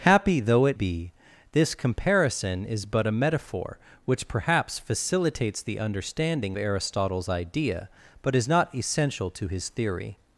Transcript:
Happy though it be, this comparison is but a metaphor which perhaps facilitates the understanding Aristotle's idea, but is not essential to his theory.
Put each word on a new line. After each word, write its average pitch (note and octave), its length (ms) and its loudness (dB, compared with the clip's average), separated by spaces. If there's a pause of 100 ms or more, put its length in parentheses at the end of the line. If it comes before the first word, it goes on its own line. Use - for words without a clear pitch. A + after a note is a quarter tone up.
Happy F#3+ 380 6
though A#2 260 4
it C#3 140 0
be, F2 400 -4 (400)
this D3+ 220 2
comparison A#2 880 0
is G#2 240 -6
but A2 180 0
a A2 60 2
metaphor B2 680 -2 (280)
which - 220 0
perhaps - 520 0
facilitates D3+ 840 -2
the G#2 180 -6
understanding G#2+ 800 -2
Aristotle's G2 720 -2
idea, F2 600 -2 (340)
but C3 140 2
is A#2 100 2
not E3 260 2
essential B2+ 580 -2
to G2 180 -6
his F2+ 200 -6
theory. G2+ 480 -4 (200)